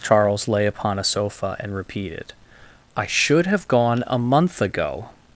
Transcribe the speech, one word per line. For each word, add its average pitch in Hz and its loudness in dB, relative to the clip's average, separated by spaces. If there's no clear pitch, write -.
Charles 104 4
lay 104 2
upon 104 -2
a 98 -4
sofa 101 -4
and 101 -8
repeated: 95 -10
"I 107 -2
should 160 2
have 190 0
gone 120 2
a 123 -2
month 135 2
ago." 82 -4